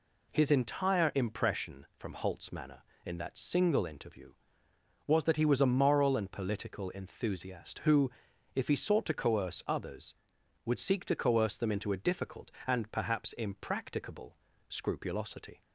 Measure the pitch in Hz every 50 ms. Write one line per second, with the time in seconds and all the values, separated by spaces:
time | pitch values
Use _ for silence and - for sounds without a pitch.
0 | _ _ _ _ _ _ - - 156 - 151 131 123 - - - 185 190 196 180
1 | 170 147 - 143 123 110 - - 123 110 90 - - - 71 67 71 _ _ _
2 | - 82 - - - 101 - - - - - 82 67 67 67 - _ _ _ _
3 | _ 95 87 85 82 85 _ - - - - 180 180 175 147 120 92 80 76 76
4 | - - - - 65 67 - _ _ _ _ _ _ _ _ _ _ _ _ _
5 | _ - 151 160 - - 156 151 156 151 143 123 135 127 123 131 139 143 147 143
6 | 143 139 135 117 101 92 - - 95 92 104 - - 107 - - 98 92 - 98
7 | 95 - - - - 110 98 87 - 95 92 87 87 - - - - 156 151 143
8 | 139 127 - - _ _ _ _ _ _ _ 135 127 - 147 131 - - 208 214
9 | 208 - - - - 120 113 104 95 90 - - - - 156 139 98 76 67 67
10 | - - - _ _ _ _ _ _ _ _ _ _ 117 120 - - - 196 180
11 | - - 170 - - 131 117 113 110 107 - - 117 110 104 101 - 107 98 92
12 | - 175 185 - - - - - 131 - - - - - 127 120 107 - - 110
13 | 98 104 117 - - - - - 113 101 98 _ - - 190 220 - - - 104
14 | - - 82 - 62 62 _ _ _ _ _ _ _ _ - - - 107 87 82
15 | - 90 87 104 98 - - - - - 92 - _ _